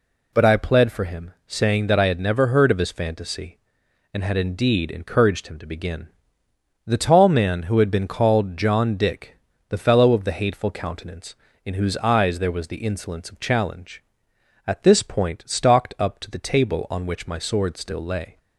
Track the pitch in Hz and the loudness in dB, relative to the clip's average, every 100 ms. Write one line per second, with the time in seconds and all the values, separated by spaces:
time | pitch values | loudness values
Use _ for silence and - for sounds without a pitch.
0 | _ _ _ 117 110 110 - 127 120 - | _ _ _ 2 4 4 2 4 2 0
1 | 90 85 85 _ _ - 107 104 104 101 | -8 -8 -12 _ _ -2 0 0 2 2
2 | 98 87 95 113 127 135 139 98 87 - | 2 0 -2 0 2 4 4 4 0 -4
3 | 85 82 87 - 90 _ _ _ _ _ | -8 -8 -10 -10 -12 _ _ _ _ _
4 | _ 101 95 95 92 90 123 101 80 78 | _ -6 -2 -2 -2 0 0 2 -2 -8
5 | - - 110 90 - 78 78 82 90 80 | -2 2 2 2 -10 -16 -12 -8 -6 -8
6 | 85 _ _ _ _ _ _ _ - 117 | -12 _ _ _ _ _ _ _ -4 -2
7 | - 170 196 139 98 87 82 113 104 98 | 4 6 6 4 2 -2 0 2 2 0
8 | 95 - 113 110 101 87 107 107 117 98 | -4 0 2 4 0 -2 0 0 0 0
9 | 98 - - _ _ _ _ 101 - 120 | -2 -4 -18 _ _ _ _ -4 2 6
10 | 123 117 98 87 101 - 104 - 87 87 | 6 4 -2 -4 -6 -4 -8 -6 -10 -10
11 | 87 85 - - _ _ - 95 101 92 | -14 -16 -18 -20 _ _ -8 -2 -2 0
12 | 113 117 95 87 92 85 82 - 110 98 | 0 2 2 0 -4 -4 -8 -8 -6 -6
13 | - 85 - 95 - 120 92 85 90 - | -8 -10 -12 -14 -2 -2 -2 -8 -18 -20
14 | _ _ _ _ _ _ - 98 - - | _ _ _ _ _ _ -8 2 4 4
15 | - - 87 80 - - 127 123 - - | 2 -2 -2 -4 -10 0 4 4 2 -4
16 | 98 - - 95 - 139 117 82 - 90 | -4 -4 -14 -12 -2 0 0 -2 -4 -6
17 | 90 85 - 85 - 107 95 - - 80 | -6 -8 -8 -10 -4 -2 -2 -6 -10 -8
18 | 85 90 82 _ _ | -6 -6 -8 _ _